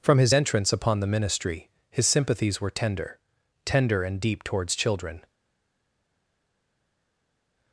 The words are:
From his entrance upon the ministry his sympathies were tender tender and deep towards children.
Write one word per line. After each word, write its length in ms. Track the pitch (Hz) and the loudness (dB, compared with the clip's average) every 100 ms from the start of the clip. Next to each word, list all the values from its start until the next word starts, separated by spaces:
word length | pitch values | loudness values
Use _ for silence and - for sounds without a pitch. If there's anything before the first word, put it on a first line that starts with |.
From 160 | - 135 | 6 6
his 160 | 123 | 6
entrance 400 | 139 147 107 98 | 4 2 0 0
upon 300 | 107 117 104 | 0 0 0
the 60 | 98 | 0
ministry 640 | 107 101 - 92 85 - _ _ | 0 -2 -4 -6 -8 -12 _ _
his 160 | - 117 | -2 0
sympathies 540 | 151 135 120 107 95 | 0 0 0 -2 -2
were 100 | 101 | -6
tender 480 | - 113 92 - - _ _ _ _ | -4 -4 -4 -8 -12 _ _ _ _
tender 400 | - 139 127 101 | -2 0 2 0
and 160 | 92 95 | -2 -2
deep 240 | 110 101 | -2 -4
towards 320 | - 101 87 - | -4 -6 -4 -4
children. 480 | 117 98 85 82 - _ _ _ _ _ _ _ _ _ _ _ _ _ _ _ _ _ _ _ _ _ _ _ _ | -2 -4 -6 -14 -20 _ _ _ _ _ _ _ _ _ _ _ _ _ _ _ _ _ _ _ _ _ _ _ _